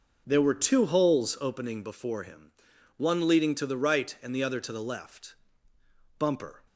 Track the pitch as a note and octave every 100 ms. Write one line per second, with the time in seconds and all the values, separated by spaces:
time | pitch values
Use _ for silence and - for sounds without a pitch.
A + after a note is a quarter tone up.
0 | _ _ - C#3+ C#3+ C3+ - C4+ F#3 F3+
1 | F3+ D3+ A2+ - C3+ B2 B2 A2 G2+ -
2 | A#2+ A2 F2+ D2+ D2+ _ _ _ _ _
3 | D3+ E3+ E3 E3 D#3 C#3+ C#3 C3 D3 D3+
4 | C3 - B2 C3 C3+ B2+ - A2+ A2+ A2+
5 | E2 - - - _ _ _ _ _ _
6 | _ _ D3+ C3+ D2+ - _